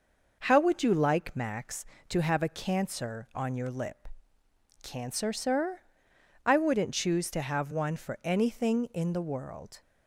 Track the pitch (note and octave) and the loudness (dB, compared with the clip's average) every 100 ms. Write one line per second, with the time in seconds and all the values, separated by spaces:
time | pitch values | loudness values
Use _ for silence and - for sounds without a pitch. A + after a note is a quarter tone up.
0 | _ _ _ _ - C4+ F4 - B3 E3+ | _ _ _ _ 6 6 6 2 4 4
1 | D3 D#3+ - C3 A2+ G#2+ - - - - | 4 2 0 -6 -6 -6 -8 -12 -12 -20
2 | _ F3 E3 D#3+ D#3+ - - F#3 F#3+ - | _ 0 2 2 0 -4 -2 0 -2 -4
3 | A#2 A2 A2+ - C3 B2+ B2+ B2+ A#2 - | -6 -8 -10 -6 -4 -2 -4 -4 -6 -8
4 | - - _ _ _ _ _ _ - C3 | -12 -12 _ _ _ _ _ _ -12 -8
5 | B2+ - G#3+ A3 C4 C4+ E4+ F4+ _ _ | -6 -4 -4 -2 0 0 0 -6 _ _
6 | _ _ _ _ - C#4+ D#4+ A3 F3+ - | _ _ _ _ 4 4 4 2 0 -2
7 | F3+ E3+ F3 E3+ C3+ C#3+ C#3+ D#3 D3+ D#3+ | 0 0 0 -4 -2 -2 -2 -2 -2 -4
8 | - F#3 E3 F#3 A#3 - A3+ A#3 A#3+ E3+ | -6 -8 -2 2 0 0 0 0 -2 -2
9 | E3+ F3 E3+ C3 C#3 C#3+ - - _ _ | -2 -2 -2 -4 -6 -12 -14 -20 _ _